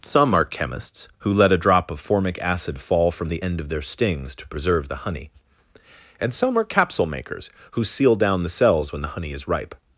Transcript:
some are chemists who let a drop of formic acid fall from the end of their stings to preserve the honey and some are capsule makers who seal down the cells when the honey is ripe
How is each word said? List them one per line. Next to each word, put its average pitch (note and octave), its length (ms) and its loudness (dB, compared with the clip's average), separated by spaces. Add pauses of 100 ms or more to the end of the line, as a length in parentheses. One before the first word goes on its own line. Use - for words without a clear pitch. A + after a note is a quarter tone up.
some C#3+ 300 4
are E2 120 4
chemists - 640 -8 (120)
who G#2 120 -2
let G2 200 6
a F#2 60 4
drop F2+ 340 2
of D2+ 100 -8
formic F#2+ 380 0
acid E2+ 400 -4
fall E2+ 320 2
from E2+ 180 -6
the E2 140 -4
end F2 180 -4
of D2+ 100 -8
their D#2 120 -4
stings D2 560 -4
to - 100 -18
preserve D#2 400 -2
the D2 100 -8
honey D2+ 320 -8 (920)
and B2 120 -2
some B3+ 240 2
are A3 80 0
capsule F3+ 400 0
makers - 440 -8 (220)
who A#2 120 -2
seal A#2+ 320 4
down G2 280 2
the F2 60 -2
cells E2 420 4
when D2 100 -6
the D2 80 -6
honey D#2 240 -8
is - 140 -10
ripe D#2 280 -4 (240)